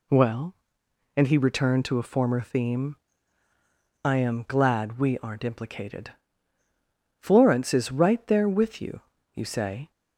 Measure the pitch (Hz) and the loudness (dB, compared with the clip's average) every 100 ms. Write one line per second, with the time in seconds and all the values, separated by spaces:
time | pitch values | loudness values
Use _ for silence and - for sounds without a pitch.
0 | _ 135 120 117 170 _ _ _ _ _ | _ 2 4 0 -10 _ _ _ _ _
1 | _ - 135 151 131 - 131 131 127 127 | _ 0 2 4 2 0 0 0 0 -4
2 | - 135 123 120 113 127 120 120 143 147 | -2 -2 0 -2 -2 -4 -2 -4 -6 -10
3 | _ _ _ _ _ _ _ _ _ _ | _ _ _ _ _ _ _ _ _ _
4 | 143 131 123 117 117 135 135 113 110 117 | 0 0 0 -2 -2 2 2 2 -4 -2
5 | 139 123 117 104 120 117 113 - 101 92 | -2 -2 -8 -8 -8 -8 -12 -10 -12 -12
6 | 107 - _ _ _ _ _ _ _ _ | -16 -20 _ _ _ _ _ _ _ _
7 | _ _ - 208 254 123 131 131 117 131 | _ _ 4 6 6 4 0 -2 -2 0
8 | 175 233 - 208 208 190 220 - - - | 2 2 0 0 2 0 -2 -4 -12 -12
9 | _ _ _ - 110 - 101 104 151 _ | _ _ _ -10 -6 -4 -4 -6 -14 _
10 | _ | _